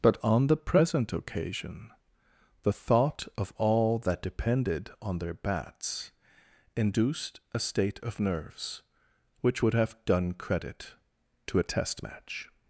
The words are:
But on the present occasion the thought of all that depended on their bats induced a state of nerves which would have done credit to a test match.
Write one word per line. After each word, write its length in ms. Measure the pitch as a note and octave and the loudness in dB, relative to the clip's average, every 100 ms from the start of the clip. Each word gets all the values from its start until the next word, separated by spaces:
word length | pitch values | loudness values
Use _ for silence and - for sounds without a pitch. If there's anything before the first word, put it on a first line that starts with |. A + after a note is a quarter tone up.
But 160 | A#2 - | 4 4
on 240 | A2 A2+ C#3 | 2 4 4
the 100 | D#3 | 2
present 560 | - C#3+ E3 D3+ A2+ | 4 4 4 2 0
occasion 760 | E2+ - - F2 - - - A2 - _ _ _ _ _ _ | -4 -4 -6 -4 -6 -10 -12 -16 -20 _ _ _ _ _ _
the 100 | G#2 | -2
thought 540 | - - A#2 C#3+ - - - | -2 2 4 4 -2 -12 -6
of 160 | G2 - | -6 0
all 400 | G#2+ A2+ A2+ A2+ | 2 4 2 2
that 220 | G2 F2 | 0 -2
depended 720 | F#2 - A#2 B2+ A#2+ D#2 - - | -4 -4 0 0 0 -2 -6 -8
on 180 | A2 F2 | -4 -4
their 140 | E2+ | -4
bats 800 | E2 G2+ F2+ - _ - - - _ _ _ _ _ _ - | -4 -4 -4 -4 _ -10 -10 -12 _ _ _ _ _ _ 0
induced 640 | G#2+ G#2+ A#2 E3 - - _ | 2 4 2 0 -8 -14 _
a 60 | A2+ | -6
state 400 | - - G2 - | -2 0 0 -2
of 200 | A#2 - | -10 -2
nerves 640 | G2+ E2 - - - - _ _ _ _ _ _ | -2 -2 -6 -12 -12 -12 _ _ _ _ _ _
which 240 | B2 - | -2 2
would 120 | A2+ | 2
have 220 | A#2 A2 - | 4 0 -2
done 280 | - F2+ F2+ | 0 2 2
credit 640 | F2 - F2+ - - - - _ _ _ _ - | -4 -4 -4 -4 -12 -18 -20 _ _ _ _ -2
to 120 | F#2+ | 0
a 60 | |
test 400 | - - - - | 0 -2 -4 -6
match. 480 | - - - - - _ | -10 -14 -14 -14 -14 _